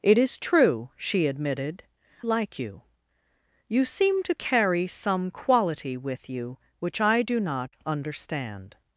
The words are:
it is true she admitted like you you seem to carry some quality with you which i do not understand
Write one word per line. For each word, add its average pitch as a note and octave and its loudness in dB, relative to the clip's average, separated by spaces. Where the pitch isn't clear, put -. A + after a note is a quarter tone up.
it G#3 8
is B3+ 2
true D3 4
she E3+ 0
admitted C#3+ -4
like A3+ -2
you G#2 -8
you B3+ 2
seem G4 2
to F4+ -2
carry F#3 2
some F#3 -2
quality F3 0
with C3 -8
you B2+ -6
which - -6
i A3 4
do A#3+ -2
not C#3+ -2
understand C3+ -6